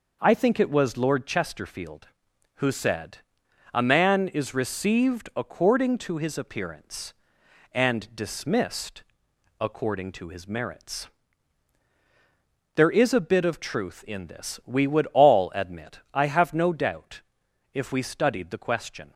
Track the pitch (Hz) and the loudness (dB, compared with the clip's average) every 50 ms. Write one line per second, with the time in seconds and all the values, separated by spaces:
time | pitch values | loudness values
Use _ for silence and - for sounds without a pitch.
0 | _ _ _ _ - 185 226 - - 240 220 - 165 - 143 147 139 117 - 120 | _ _ _ _ 4 4 4 6 4 0 2 2 0 2 4 2 2 2 0 0
1 | 123 131 143 135 123 - - 175 160 - - - 101 - - 98 87 78 76 73 | 2 2 2 0 -2 -2 -2 -2 -2 -2 -8 -12 -12 -10 -10 -12 -12 -12 -12 -18
2 | - - _ _ _ _ _ _ _ _ _ - 139 139 127 - - 120 87 82 | -20 -20 _ _ _ _ _ _ _ _ _ -2 -2 -2 -2 0 0 0 0 0
3 | 80 80 - - _ _ _ _ _ _ _ _ _ - - 120 120 123 135 160 | -6 -14 -18 -20 _ _ _ _ _ _ _ _ _ -4 -2 0 2 4 4 4
4 | 180 196 196 196 190 175 - 151 135 - - 131 127 - - - - 202 220 233 | 6 4 4 2 0 -2 -4 -4 -6 -2 -2 -2 -2 -2 -4 -2 0 0 2 2
5 | 254 262 247 220 - - _ - 123 _ - - 170 196 247 262 262 247 247 220 | 2 0 -2 -4 -10 -8 _ -8 -8 _ -4 2 4 4 4 4 2 0 -2 -4
6 | - - 175 151 156 160 - 151 127 _ - 117 95 85 78 73 _ _ - - | -4 -6 -6 -4 -4 -4 -6 -8 -10 _ -6 -6 -6 -6 -8 -14 _ _ -14 -14
7 | - - _ _ _ _ _ _ _ _ _ _ - _ - 123 127 127 120 110 | -14 -14 _ _ _ _ _ _ _ _ _ _ -20 _ -2 0 0 2 0 -2
8 | 104 - 113 110 107 - - - - 139 190 240 - - - - - - - - | -6 -8 -8 -8 -8 -8 -8 -8 -4 -2 0 0 0 -2 -6 -10 -12 -12 -16 -20
9 | _ _ _ _ _ _ _ _ _ _ _ _ 110 107 - - 131 110 104 95 | _ _ _ _ _ _ _ _ _ _ _ _ -6 -6 -4 -4 -4 -4 -4 -4
10 | 92 95 90 - 95 85 87 90 90 98 104 117 123 98 78 - _ - - - | -8 -10 -12 -12 -14 -14 -14 -14 -10 -8 -6 -6 -6 -8 -10 -14 _ -14 -12 -12
11 | - - _ _ _ _ _ _ _ _ _ _ _ _ _ _ _ _ _ _ | -12 -16 _ _ _ _ _ _ _ _ _ _ _ _ _ _ _ _ _ _
12 | _ _ _ _ _ _ _ _ _ _ _ _ _ _ _ - 156 165 - 196 | _ _ _ _ _ _ _ _ _ _ _ _ _ _ _ 4 4 6 6 4
13 | 247 240 269 240 165 - 190 185 170 175 156 - - - - 123 98 87 - - | 4 4 2 0 2 2 2 2 2 0 -4 -4 -12 -6 -6 -4 -6 -6 -10 -14
14 | - 107 107 98 90 78 - - - - - - _ - 120 135 139 139 147 156 | -12 -10 -10 -10 -10 -12 -14 -14 -12 -12 -12 -12 _ -4 0 0 0 2 2 0
15 | 147 - - 123 143 147 120 98 92 82 - 98 98 87 87 82 76 - - - | 0 2 6 8 10 10 10 8 4 0 -2 -6 -6 -6 -8 -14 -14 -18 -20 -20
16 | _ _ - 139 143 143 139 170 175 - - 160 170 180 170 135 143 110 85 78 | _ _ -2 -2 -2 0 2 0 0 2 0 0 0 0 0 0 -2 -4 -4 -6
17 | _ _ - - _ _ _ _ _ _ _ _ _ _ _ 139 131 - - 131 | _ _ -20 -20 _ _ _ _ _ _ _ _ _ _ _ -6 -6 -2 -2 -4
18 | 123 - - - 147 143 107 92 87 85 - 110 - - 120 117 - - - - | -4 -4 -4 0 0 0 0 -2 -8 -8 -10 -10 -4 -4 -4 -4 -4 -12 -16 -16
19 | 76 71 _ | -20 -18 _